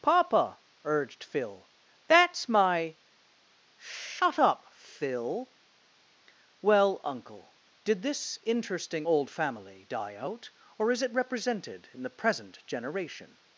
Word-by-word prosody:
"Papa," 350 +3 +4 0.3
urged 150 -2 -2
Phil, - - -6 0.4
"that's 350 -2 +7
my" 175 -7 +3 0.8
"Shut 360 -2 -2
up, - - +3
Phil! 135 - -6 1.1
Well, 200 -1 +5
uncle, - - -9 0.3
did 215 -3 +1
this 290 +4 -3
interesting 185 -8 -3
old 155 -4 +2
family 100 - -5
die 100 0 -6
out, 220 - -9 0.3
or 220 +3 +2
is 250 +2 -2
it 250 -2 -1
represented 250 -5 -3
in 255 - -13
the 255 - -8
present 115 - -2
generation?" - - -7
210 Hz, 110 wpm, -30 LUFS, 150-255 Hz, 1.1 s, that's